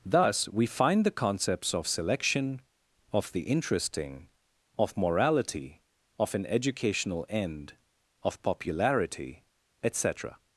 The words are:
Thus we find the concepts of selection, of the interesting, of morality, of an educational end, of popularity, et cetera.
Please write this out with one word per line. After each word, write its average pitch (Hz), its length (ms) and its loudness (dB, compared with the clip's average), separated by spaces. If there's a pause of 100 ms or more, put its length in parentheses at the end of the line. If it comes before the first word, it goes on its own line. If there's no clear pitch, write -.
Thus 107 460 2
we 113 140 4
find 185 380 2
the 202 120 0
concepts 101 580 0
of 85 140 -2
selection, 131 760 -2 (500)
of - 200 0
the 90 100 -2
interesting, 85 880 -2 (500)
of 107 180 2
morality, 90 880 0 (380)
of 107 140 0
an 98 120 -2
educational 113 840 0
end, 82 460 -4 (480)
of - 200 -2
popularity, 87 1000 -2 (380)
et 117 140 0
cetera. - 420 -4 (180)